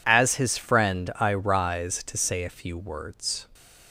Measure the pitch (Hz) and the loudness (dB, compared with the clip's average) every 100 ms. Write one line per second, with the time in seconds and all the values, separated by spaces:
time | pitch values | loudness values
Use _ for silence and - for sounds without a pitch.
0 | - 117 127 - 127 - - 120 104 92 | 6 6 6 2 -2 -2 2 4 4 0
1 | 90 - 107 101 101 95 90 87 87 - | -6 0 0 0 0 0 0 -2 -4 -8
2 | - 110 - 92 90 - 90 85 95 76 | -8 -6 -2 -2 -4 -8 -10 -8 -8 -10
3 | 82 - - - - - - - - | -12 -8 -8 -8 -10 -20 -20 -20 -20